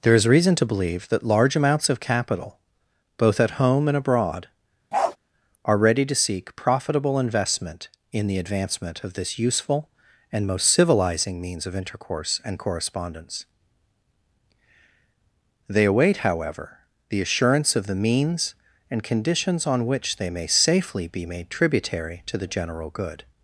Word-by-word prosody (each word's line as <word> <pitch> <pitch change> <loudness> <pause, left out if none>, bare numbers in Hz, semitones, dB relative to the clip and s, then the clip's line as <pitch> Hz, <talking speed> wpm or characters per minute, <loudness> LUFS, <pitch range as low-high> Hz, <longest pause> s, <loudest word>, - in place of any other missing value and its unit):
There 115 0 +6
is 115 0 +5
reason 170 +9 +6
to - - +2
believe 95 -4 -3
that - - 0
large 115 +4 +3
amounts 150 0 +3
of 140 -5 -1
capital, 120 0 -3 0.6
both 110 -2 +3
at 115 +3 +2
home 135 +3 +4
and 145 - +2
abroad, 125 -6 0 1.2
are 105 -1 +3
ready 110 +6 +5
to 140 0 -3
seek 95 -5 0
profitable 135 +2 0
investment 120 -3 -2 0.2
in 105 -1 -2
the 95 -2 -2
advancement 95 -2 -5
of 95 -3 -9
this 90 -2 -5
useful 140 +5 0 0.4
and 105 -2 -2
most 95 0 +4
civilizing 95 - +3
means 90 -1 -8
of 95 - -9
intercourse 95 0 -5
and - - -7
correspondence. 85 -1 -6 2.2
They 105 +1 +4
await, 145 - +4
however, 80 -2 -4 0.3
the 100 - -2
assurance 130 - +3
of 110 -4 -1
the 100 -2 -4
means 135 - 0 0.3
and 115 -4 -4
conditions 165 - -1
on 125 -3 +1
which 135 0 -2
they 90 -4 -6
may 85 -2 -8
safely 160 - +4
be 85 0 -9
made 85 0 -11
tributary 85 - -1
to - - -5
the 95 -1 -7
general 85 -4 -6
good. - - -9
110 Hz, 145 wpm, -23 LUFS, 90-135 Hz, 2.2 s, There